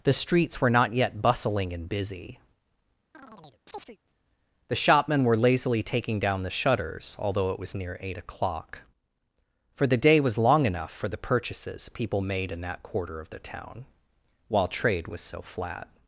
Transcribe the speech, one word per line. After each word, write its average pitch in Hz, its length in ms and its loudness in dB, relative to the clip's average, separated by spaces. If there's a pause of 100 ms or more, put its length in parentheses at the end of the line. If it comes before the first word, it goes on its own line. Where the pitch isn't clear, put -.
The 139 100 4
streets - 460 2
were 123 120 4
not 117 220 4
yet 110 280 0
bustling 104 520 0
and 85 140 -8
busy. 101 520 -6 (2250)
The 120 80 -2
shopmen 147 480 4
were 117 140 4
lazily 123 440 2
taking 113 380 -2
down 98 240 0
the 92 60 -4
shutters, 87 680 -2
although 95 340 -2
it - 80 -6
was 90 140 -6
near 90 280 -8
eight 95 160 -8
o'clock; - 640 -6 (920)
for 139 140 2
the 123 80 4
day 151 240 8
was 131 180 2
long 131 280 6
enough 87 260 -2
for - 160 -6
the 87 100 -4
purchases - 720 -4
people 107 320 -4
made 95 320 -2
in 87 100 -8
that 90 220 -8
quarter 85 380 -6
of 78 80 -16
the - 100 -12
town, - 460 -14 (640)
while 98 180 4
trade 92 400 0
was - 140 -8
so - 200 -8
flat. 87 460 -8 (200)